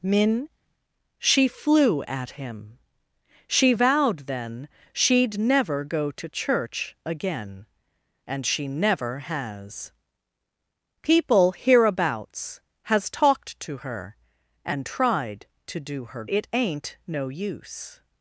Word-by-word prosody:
Min, 215 +8 +2 0.7
she 270 -1 +6
flew 265 - +3
at 130 -2 -7
him. 115 -4 -12 0.7
She 260 -2 +5
vowed 245 - +3
then 125 +1 -7 0.2
she'd 250 -5 +3
never 225 - +2
go 150 0 -3
to - - -10
church - - -3
again, 145 - -6 0.6
and 135 0 -5
she 145 +4 0
never 140 - -1
has. 105 -11 -8 1.1
People 235 - +5
hereabouts 190 - +2 0.2
has 215 -3 +1
talked 280 -3 +2
to 145 -4 -8
her - - -9 0.5
and 140 -2 -4
tried 155 - -1 0.2
to 170 - -7
do 140 -3 -8
her 115 -2 -11
it 205 +1 -1
ain't 205 -12 -2
no 145 -5 -4
use. 200 - -9
165 Hz, 110 wpm, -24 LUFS, -, 1.1 s, she